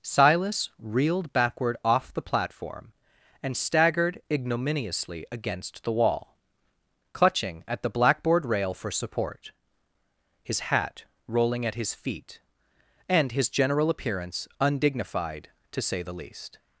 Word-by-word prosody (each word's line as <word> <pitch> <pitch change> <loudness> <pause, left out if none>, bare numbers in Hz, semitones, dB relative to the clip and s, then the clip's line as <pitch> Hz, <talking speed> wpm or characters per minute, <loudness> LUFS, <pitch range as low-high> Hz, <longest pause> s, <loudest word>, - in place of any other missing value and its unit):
Silas 170 +9 +5
reeled 145 - 0
backward 120 -1 +1
off 115 +1 +2
the - - -3
platform, - - -4 0.5
and 135 -2 -3
staggered 170 +5 +3
ignominiously 125 - -2
against 105 -6 -7
the 115 - -1
wall, 115 +1 +1 0.8
clutching 85 -2 +2
at 120 +1 -4
the 120 - -1
blackboard 140 +8 +4
rail 100 -5 0
for - - -8
support, - - -4 0.9
his - - -1
hat - - -1 0.2
rolling 120 +1 +1
at 110 -2 -2
his 115 -4 -2
feet, - - -8 0.7
and 160 -8 +4
his 130 -1 +1
general 140 +4 +2
appearance 95 - -3
undignified, 130 - -1 0.2
to - - -4
say 90 - -1
the 90 0 -9
least. 90 - -12
120 Hz, 120 wpm, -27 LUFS, 110-145 Hz, 0.9 s, Silas